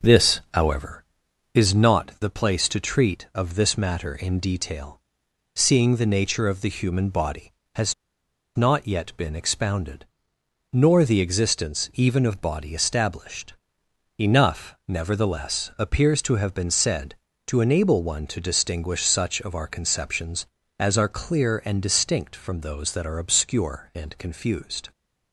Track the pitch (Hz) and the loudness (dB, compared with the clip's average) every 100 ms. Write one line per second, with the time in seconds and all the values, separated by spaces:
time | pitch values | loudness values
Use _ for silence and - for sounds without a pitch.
0 | 113 113 - - - 85 78 69 - - | 8 8 6 0 -2 0 0 0 -8 -16
1 | _ _ _ _ _ 120 104 101 113 104 | _ _ _ _ _ 2 4 6 6 4
2 | - - 104 - 110 90 - 107 - - | 0 -6 -6 0 0 0 0 -2 -2 2
3 | 117 87 - 95 90 87 104 - 95 85 | 2 0 -8 -6 -4 0 0 2 -2 -2
4 | 76 71 92 92 95 92 - 73 69 - | -6 -8 -4 -2 -2 -4 -6 -8 -12 -18
5 | _ _ _ _ _ - - 135 120 120 | _ _ _ _ _ -2 4 4 4 4
6 | 110 98 98 - 101 95 107 - 95 90 | 2 2 0 0 -2 0 -4 -2 -2 0
7 | 98 95 76 76 - _ _ - 110 - | 0 0 -2 -6 -14 _ _ -4 -4 -6
8 | _ _ _ _ _ - 120 143 - 92 | _ _ _ _ _ 0 2 2 0 -4
9 | 80 - 82 80 - - 107 101 82 69 | -6 -8 -6 -4 -6 -2 -2 -2 -4 -10
10 | - _ _ _ _ _ _ 127 151 175 | -20 _ _ _ _ _ _ 4 6 6
11 | 139 104 87 92 110 - 78 76 - - | 6 4 4 2 0 0 -4 -6 -6 2
12 | 127 131 120 95 82 78 76 82 - 123 | 2 4 0 0 -6 -6 -8 -4 -2 0
13 | 107 - - - - - _ _ _ _ | -2 -4 -14 -16 -16 -20 _ _ _ _
14 | _ - 104 127 110 - - _ - 87 | _ -2 2 4 4 0 -16 _ -6 -4
15 | 85 104 104 78 - - - - 107 - | -2 0 0 -2 -6 -8 -8 -6 -2 2
16 | 147 151 - 113 101 92 87 - 120 80 | 2 2 0 0 0 -2 -2 0 0 -2
17 | 73 - _ _ - 123 117 160 202 107 | -8 -16 _ _ -2 0 2 2 4 2
18 | 85 76 76 - 90 82 - 87 85 85 | 0 -6 -8 -6 -4 -2 -2 -4 -4 -2
19 | - - 90 - 101 82 78 - 82 - | 0 0 -2 -6 -8 -8 -8 -6 -4 -4
20 | 76 - 85 85 - _ _ - 101 104 | -4 -8 -6 -10 -10 _ _ -4 0 2
21 | 107 - - 165 120 110 107 101 98 - | 0 -4 -4 -2 0 -2 -2 -4 0 -2
22 | - 151 - - - 87 76 73 76 90 | 0 -4 -4 -14 -8 -8 -6 -6 -6 -6
23 | 80 80 87 - - 123 80 67 - 76 | -6 -6 0 0 2 -2 -2 -6 -14 -12
24 | 76 - 90 - 120 90 - - - _ | -12 -10 -10 -6 -4 -4 -6 -12 -12 _
25 | _ _ _ | _ _ _